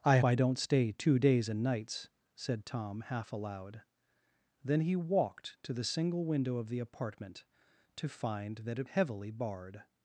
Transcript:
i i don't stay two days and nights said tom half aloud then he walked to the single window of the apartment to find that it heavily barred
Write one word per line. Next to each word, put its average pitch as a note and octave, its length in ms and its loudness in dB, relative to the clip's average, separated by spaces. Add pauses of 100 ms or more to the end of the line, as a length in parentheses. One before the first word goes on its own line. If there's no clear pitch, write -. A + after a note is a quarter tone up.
i C#3 200 8
i B2 100 6
don't B2+ 240 4
stay B2 340 2
two C3+ 260 4
days A#2+ 300 4
and G#2+ 140 -2
nights A#2 480 -4 (260)
said A2+ 300 -4
tom G#2+ 360 -6
half A2+ 300 -8
aloud G#2 500 -10 (800)
then D3 200 2
he F3 140 0
walked E3+ 680 -2
to - 100 -8
the A#2+ 120 -2
single E3+ 400 -2
window C3 340 0
of A2+ 100 -6
the A#2+ 100 -4
apartment G#2+ 680 -8 (520)
to D#3 120 -6
find G#2+ 500 -6
that A#2 200 -6
it C3 120 -8
heavily A2 440 -2
barred G2+ 520 -8 (240)